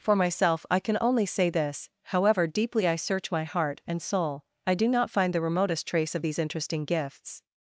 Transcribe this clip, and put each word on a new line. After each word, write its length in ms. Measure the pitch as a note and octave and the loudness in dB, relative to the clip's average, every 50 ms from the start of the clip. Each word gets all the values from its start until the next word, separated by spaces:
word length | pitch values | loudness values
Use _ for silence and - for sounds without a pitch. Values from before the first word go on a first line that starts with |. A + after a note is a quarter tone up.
For 140 | _ - G#3 | _ 2 4
myself 500 | G3 F3+ F3+ - - G3 E3+ E3 E3 - - | 4 4 0 2 2 2 2 2 0 -2 -2
I 80 | F3+ F#3+ | -2 0
can 180 | _ - G#3+ - | _ 0 0 2
only 240 | - A#3+ C4 A#3+ G#3 | 2 2 2 2 0
say 240 | F3+ - - F#3 F3 | 0 0 0 0 2
this, 400 | E3 E3+ D3+ D3 C#3+ - - _ _ _ _ | 2 0 -2 -2 -4 -10 -16 _ _ _ _
however 440 | - - F3+ F#3+ G#3 G#3+ F#3+ E3+ | -2 0 2 4 4 4 4 0
deeply 400 | E3 - G#3+ A3 A#3 - A3+ F#3 | 0 0 -2 -2 0 0 0 2
I 80 | F3 E3 | 2 0
search 380 | E3 - - G3 F#3+ - - F#3 | 0 -2 -2 -2 -2 -2 -2 -4
my 100 | D#3+ D#3+ | -4 -4
heart 380 | D#3 - F3+ D#3+ D3 C#3 - _ | -2 -2 -2 -2 -2 -4 -8 _
and 160 | - E3+ E3+ | -6 -6 -6
soul, 440 | - - - F#3+ E3+ D3+ C#3+ C#3+ _ _ _ _ _ | -4 -2 -2 0 0 -2 -4 -6 _ _ _ _ _
I 80 | F3+ F#3 | -2 0
do 140 | F3 A3 | 2 2
not 240 | A#3+ B3+ A#3+ B3 A#3 | 2 2 2 0 0
find 240 | - G3+ F#3 F3+ F3 | 0 0 0 2 2
the 60 | E3+ | 0
remotest 480 | E3 E3 E3 F3 G3 F#3 E3+ - - - | 0 0 2 2 2 0 0 -4 -4 -2
trace 260 | - E3 D#3 D#3 - | 0 0 0 0 -2
of 80 | E3 | -4
these 160 | D3+ D#3+ D3+ | -2 -2 -2
interesting 480 | - D#3+ D3+ - D#3+ - - E3 D3+ D3+ | -2 -2 -2 -2 -6 -6 -4 -4 -4 -2
gifts. 560 | - F3 E3 D3 C#3 - - _ - - - _ _ _ _ | 0 0 -2 -2 -4 -8 -14 _ -16 -16 -16 _ _ _ _